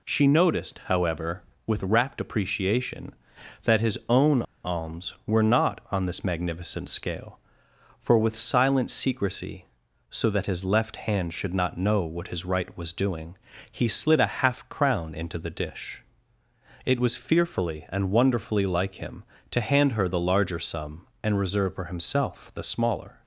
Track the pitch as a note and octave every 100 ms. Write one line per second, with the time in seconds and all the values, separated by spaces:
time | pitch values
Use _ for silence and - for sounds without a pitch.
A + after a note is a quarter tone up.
0 | - - C#3 D3+ F3+ F#2+ - - - F#2
1 | E2+ D#2+ E2 F2+ - _ - G#2+ F#2+ A2
2 | C3+ - G2+ A2 F#2+ - F#2+ A#2+ - -
3 | - - _ - - - - A2 A2+ G2+
4 | - B2 D3 C#3 F#2 _ F2+ F2 D#2+ E2
5 | - - - A2 A2 B2 D#3 - - G2
6 | F#2 F2+ F#2+ E2 F2 E2 F2 F2 E2 -
7 | F2+ E2 - - _ _ _ _ _ _
8 | - A#2 A2 - - B2+ C3 C3+ B2 -
9 | C3+ B2+ G2 - F#2 F#2 _ _ _ _
10 | _ - A2+ G2 F#2+ F2 F#2 G#2+ G#2+ -
11 | - G#2 F2 - F#2 F#2 F2+ F2 G2 G#2+
12 | E2 E2+ E2+ F2 F2+ F#2 F2 - E2+ -
13 | G2 E2 D#2+ F#2+ _ - - - A#2+ -
14 | - D3+ G#2+ - C3 B2 - - C#3 G#2
15 | D#2+ D#2+ E2 E2+ E2+ - E2 - - -
16 | _ _ _ _ _ _ _ - - B2+
17 | A#2+ - - E3 E3+ - F2 D#2 - G2
18 | G2 G#2+ C3 A#2+ - G#2 G2 F2 G2 -
19 | - - - - _ A#2+ G#2 C#3+ C#3+ A2
20 | F#2 F2 F2 G2 F#2+ E2+ - D#2 D2+ D#2+
21 | - _ A2 G2+ F#2+ G2+ G2 F#2 F2+ F2
22 | - C#3+ A#2 - - - - - A#2 F#2
23 | G2 -